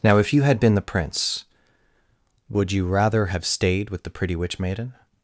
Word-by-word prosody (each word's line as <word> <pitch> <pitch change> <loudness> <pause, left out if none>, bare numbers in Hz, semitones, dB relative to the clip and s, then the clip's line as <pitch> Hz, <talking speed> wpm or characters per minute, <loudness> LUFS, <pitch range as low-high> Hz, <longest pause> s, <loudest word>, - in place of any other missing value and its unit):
Now, 105 -2 +7
if 105 +7 +2
you 145 - +6
had 140 -1 +4
been 115 -3 +5
the 100 - +1
Prince, - - -2 1.0
would 100 -2 -1
you 95 -2 0
rather 105 +3 +2
have 90 -1 -5
stayed 100 +2 +1
with 90 - -9
the - - -10
pretty 90 -2 -4
witch 90 +1 -5
maiden? 95 +7 -6
100 Hz, 195 wpm, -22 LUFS, 90-110 Hz, 1.0 s, Now